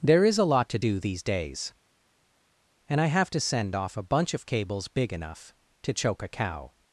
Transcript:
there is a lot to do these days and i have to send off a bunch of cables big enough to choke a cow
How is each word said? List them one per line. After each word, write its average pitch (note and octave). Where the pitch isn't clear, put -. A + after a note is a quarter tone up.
there E3
is A3
a G#3+
lot C#3
to A#2
do G2+
these F#2
days E2
and C#3+
i D#3+
have F3
to D#3
send G#2+
off F#2+
a G#2
bunch D3+
of -
cables G2+
big B2
enough D#2+
to C3+
choke G#2+
a G2
cow E2